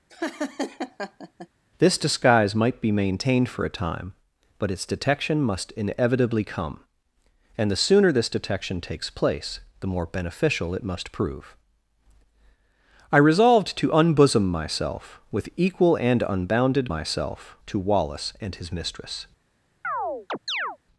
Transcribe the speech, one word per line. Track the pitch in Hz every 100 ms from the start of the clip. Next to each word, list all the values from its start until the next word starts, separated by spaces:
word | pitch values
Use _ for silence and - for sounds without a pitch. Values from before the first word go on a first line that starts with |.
| _ - 320 - 277 - - - - _ 196 _ - _ 175 _ _ _
This | 180 -
disguise | 117 - 131 117 104
might | 107 117 -
be | 113
maintained | 104 98 95 131 127 120
for | -
a | 87
time, | - 85 82 90 - _ _ _ _
but | 101
its | 92 -
detection | 95 - 143 - 156
must | 127 95 -
inevitably | - 101 - 123 127 120 113
come, | 101 - 78 - _ _ _ _ _ _ _ -
and | 107
the | 95
sooner | - 202 190
this | 127 -
detection | 110 - 98 - 90
takes | - 82 -
place | - 147 80 - - - _
the | 98
more | 90 82
beneficial | 95 87 - 156 - 85
it | 92
must | 98 87 -
prove. | - 90 67 - - _ _ _ _ _ _ _ _ _ _ _ _ _ _ _
I | 147
resolved | 147 165 240 233 - -
to | 143
unbosom | 165 170 147 143 117 95
myself, | 85 78 - 76 - - - _
with | 101 - -
equal | 185 - 175 139
and | 120 120
unbounded | - 98 90 113 131 135 127
myself, | 78 78 - 73 - - - -
to | 107
Wallace | 92 101 76 73 - -
and | 101
his | - 85
mistress. | 85 - - - - - _ _ _ _ _ - 679 762 523 403 - - - 1077 679 _